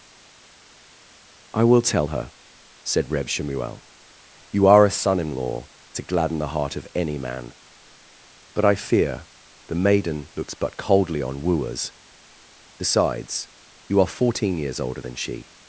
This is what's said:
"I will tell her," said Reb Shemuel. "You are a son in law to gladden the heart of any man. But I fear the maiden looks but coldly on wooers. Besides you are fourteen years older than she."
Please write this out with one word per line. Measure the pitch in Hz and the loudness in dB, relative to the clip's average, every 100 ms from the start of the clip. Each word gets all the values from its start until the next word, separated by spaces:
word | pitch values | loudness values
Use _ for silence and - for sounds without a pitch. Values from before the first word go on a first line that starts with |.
| _ - - _ - - - - - - - - - - - | _ -20 -20 _ -20 -20 -20 -20 -20 -20 -20 -20 -20 -20 -6
"I | 107 | 2
will | 117 120 | 6 6
tell | 117 95 76 | 4 0 0
her," | 73 58 - - - - - | -4 -8 -16 -20 -20 -20 -16
said | - 82 65 | -4 -2 -2
Reb | 73 67 | -4 -4
Shemuel. | - 73 67 58 53 - - - - - - - | -6 -4 -6 -6 -10 -20 -20 -20 -20 -20 -20 -4
"You | 101 98 | 4 8
are | 104 104 | 8 8
a | |
son | - 101 95 | 2 0 0
in | 78 65 | -2 -4
law | 62 58 62 - - | -4 -6 -10 -20 -14
to | - | -14
gladden | - 90 80 80 | -4 -2 0 -2
the | 73 | -4
heart | 76 71 76 | -2 -4 -6
of | 76 | -8
any | 87 80 73 | -4 -4 -4
man. | 64 64 58 - - - - - - - - - - | -6 -8 -12 -18 -20 -20 -20 -20 -20 -20 -20 -20 -8
But | 127 104 | 2 2
I | 101 | 2
fear | - 110 76 65 - - - - - | 0 2 2 -4 -12 -20 -20 -20 -8
the | 85 | 0
maiden | 98 104 82 76 73 - | 2 2 0 -6 -8 -10
looks | 78 | -10
but | - - - | -6 -6 -6
coldly | - 98 95 78 | 2 2 4 -2
on | 65 69 | -4 -4
wooers. | 80 82 60 60 - - - - - - - - - - | 0 0 -2 -8 -12 -14 -20 -20 -20 -20 -20 -20 -20 -8
Besides | 92 110 82 58 57 - - - - _ - | 0 2 0 -2 -8 -10 -12 -20 -20 _ 0
you | 98 | 2
are | 90 | 2
fourteen | - 123 - 101 87 | 2 0 0 -2 -2
years | 71 64 | -4 -4
older | 64 64 | -6 -6
than | 64 62 | -12 -10
she." | - 58 - - | -8 -10 -12 -20